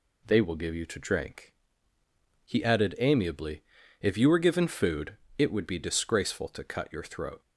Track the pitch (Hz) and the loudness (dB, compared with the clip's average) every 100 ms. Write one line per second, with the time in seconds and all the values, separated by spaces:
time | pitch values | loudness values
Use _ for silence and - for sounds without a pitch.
0 | _ _ - 110 90 80 82 82 82 71 | _ _ 2 4 4 -2 -4 -6 -8 -12
1 | - 92 67 - - _ _ _ _ _ | -2 -2 -2 -14 -20 _ _ _ _ _
2 | _ _ _ _ _ 123 117 110 101 - | _ _ _ _ _ -2 2 2 2 2
3 | 127 147 87 73 78 78 _ _ - _ | 2 2 0 -4 -8 -8 _ _ -20 _
4 | 101 95 135 170 175 170 170 - 92 76 | -2 4 4 6 4 2 0 2 0 0
5 | 71 - _ - 147 101 82 90 90 - | -6 -12 _ 0 0 0 -4 -6 -4 -4
6 | - 107 90 - - - - - - 76 | 0 0 0 -6 -10 -10 -8 -8 -8 -10
7 | - - 71 82 _ | -12 -8 -8 -10 _